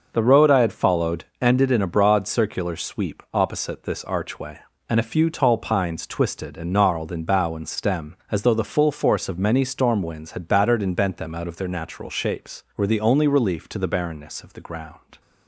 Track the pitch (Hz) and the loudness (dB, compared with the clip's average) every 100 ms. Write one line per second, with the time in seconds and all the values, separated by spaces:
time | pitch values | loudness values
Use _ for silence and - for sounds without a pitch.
0 | _ 117 113 139 151 135 117 - 101 87 | _ 0 6 6 8 6 4 2 2 2
1 | 82 85 - _ 123 127 131 120 95 101 | 0 -2 -8 _ 0 2 2 2 2 4
2 | 101 104 98 - 110 - 87 82 - - | 4 4 0 -2 -2 -2 -4 -4 -8 -4
3 | 92 - _ 107 95 90 - - - 82 | -4 -6 _ 0 0 -2 -8 -8 -6 -6
4 | - 92 - - 76 73 - _ - 117 | -4 -4 -4 -10 -12 -12 -20 _ -2 -2
5 | 113 156 165 - 131 117 - 104 87 82 | 0 0 0 2 2 2 0 -2 -2 -6
6 | - - 123 - 90 85 85 98 98 82 | -10 -2 -2 -2 -12 -8 -2 2 2 0
7 | 82 85 80 95 85 80 80 - 104 90 | -4 -6 0 0 0 -4 -8 -4 -2 -2
8 | 76 - _ 101 123 110 - - 151 - | -6 -16 _ 0 2 2 0 2 0 2
9 | 139 104 - 87 104 127 131 - 127 110 | 0 0 -2 -2 2 2 0 0 0 0
10 | 82 80 78 - 85 101 107 120 95 90 | -2 -8 -10 -10 0 2 4 2 0 0
11 | 98 - 80 82 85 85 92 87 80 - | 0 -2 -8 -6 -6 -6 -6 -4 -8 -10
12 | - - 110 92 - - _ - 101 110 | -10 -4 -4 -4 -8 -20 _ -2 0 2
13 | 110 139 151 139 107 82 - 104 90 92 | 4 4 4 4 2 -2 -6 -4 -2 -2
14 | 87 78 73 - - - - 80 80 - | -2 -6 -12 -14 -14 -16 -10 -10 -10 -16
15 | _ - _ _ | _ -20 _ _